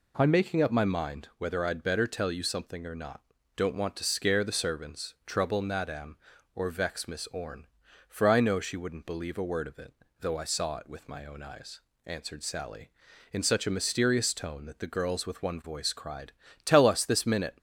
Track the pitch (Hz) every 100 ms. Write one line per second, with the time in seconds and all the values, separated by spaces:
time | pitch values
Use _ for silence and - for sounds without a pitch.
0 | _ - 139 170 185 165 143 117 104 90
1 | 76 76 - _ 87 87 87 85 92 95
2 | 120 - 95 87 87 95 - 87 85 82
3 | 76 - _ _ _ - 95 90 101 -
4 | - - 98 101 104 - - 78 76 78
5 | - - - - 90 104 98 95 87 76
6 | 76 78 - - _ - 92 82 90 -
7 | - 80 - 95 85 69 - _ _ -
8 | _ - 104 113 117 95 - 95 87 80
9 | - 85 87 87 90 85 76 - - _
10 | _ _ 90 80 78 - 82 69 - 71
11 | - 71 71 71 67 67 - - _ _
12 | - 82 - 73 - 85 64 53 - _
13 | - - - 101 - 110 - 95 - -
14 | 120 123 117 - 82 73 73 - 90 92
15 | 90 90 - - 95 85 82 76 - -
16 | 78 71 69 _ - - - 156 123 -
17 | - 113 117 107 87 -